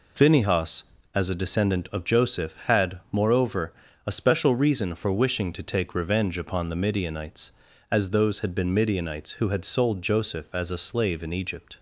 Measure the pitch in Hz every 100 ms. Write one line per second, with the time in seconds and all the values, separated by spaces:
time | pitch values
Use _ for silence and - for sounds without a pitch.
0 | _ - 147 156 101 85 80 - - -
1 | _ 101 92 90 92 - 101 92 87 98
2 | - 117 123 - 80 - - 113 92 90
3 | _ 101 107 123 120 95 82 - - _
4 | - - - 123 143 123 147 131 95 82
5 | 101 98 127 - 90 - - 98 87 90
6 | 85 107 101 87 82 90 85 82 101 101
7 | 87 78 78 - - _ _ _ _ 110
8 | 98 104 107 101 101 90 90 98 110 95
9 | 82 76 - - 107 98 95 - 123 98
10 | 90 107 110 82 - 90 87 87 - 117
11 | 107 82 82 90 92 80 _ -